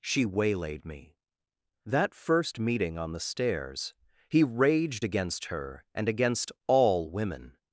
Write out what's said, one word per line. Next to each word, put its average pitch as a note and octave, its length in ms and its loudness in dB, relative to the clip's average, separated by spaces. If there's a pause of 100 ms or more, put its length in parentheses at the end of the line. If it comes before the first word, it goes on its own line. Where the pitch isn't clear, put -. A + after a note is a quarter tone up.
She - 240 0
waylaid F#2 580 0
me. D2 320 -14 (720)
That C#3+ 300 0
first - 440 0
meeting A2 380 0
on E2 160 -4
the E2 60 -6
stairs" D#2 760 -4 (360)
He D#3+ 140 6
raged C3+ 640 2
against F#2+ 440 -2
her C#2 460 -8
and G#2 140 -2
against A#2 460 0 (140)
all G2 440 4
women. E2 460 -6 (160)